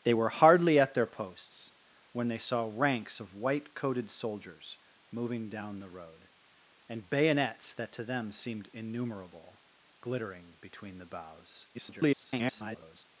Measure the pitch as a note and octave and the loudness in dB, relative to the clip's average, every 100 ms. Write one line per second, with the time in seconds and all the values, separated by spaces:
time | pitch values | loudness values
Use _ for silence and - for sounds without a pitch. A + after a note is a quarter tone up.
0 | A#2+ A#2 A2+ - D#3+ F3 E3+ D3 C3+ - | 4 4 2 10 10 10 8 6 6 4
1 | A2+ - G2 F2 - - - - - - | 0 -2 -10 -10 -16 -16 -16 -20 -20 -20
2 | - B2 A#2+ A2+ - A#2+ A2+ G#2+ C#3+ B2 | -10 -2 -2 -2 -2 -2 -2 0 2 2
3 | G#2 - G2+ G2 B2 D3 D3 - C#3 B2 | -4 -12 -12 -4 -2 -2 -4 -4 -2 -2
4 | A2 - A2+ G#2 F2+ D#2+ - - - - | -4 -6 -6 -6 -10 -18 -18 -18 -20 -20
5 | _ A#2 A#2+ A#2+ A2 G#2+ G#2 G2+ G2 F2+ | _ -6 -4 -4 -6 -8 -10 -10 -12 -14
6 | E2+ E2 F#2 - - - _ - - A#2 | -16 -18 -20 -20 -20 -20 _ -20 -10 -10
7 | G2+ C#3+ D#3+ C#3+ B2+ - - - A2+ - | -2 2 4 4 0 -4 -12 -8 -8 -8
8 | A2+ B2+ A2 G2+ A#2+ A2 G2+ A2+ A2+ A#2 | -6 -4 -6 -8 -8 -8 -10 -10 -8 -4
9 | B2 G2+ F#2 E2+ D#2+ - - _ _ _ | -4 -6 -12 -18 -20 -20 -20 _ _ _
10 | A#2+ B2 G#2+ F2+ F2 E2 F#2+ - G2+ F#2 | -6 -4 -6 -10 -18 -20 -18 -14 -14 -14
11 | F2 F2 D#2+ D#2+ - - - - - G#2+ | -12 -12 -12 -16 -18 -18 -16 -14 -14 0
12 | D3+ C#3 - B2+ A#2+ - G#2+ A#2 D#2+ - | 2 2 -2 -2 -2 -4 -12 -12 -16 -20
13 | - _ | -20 _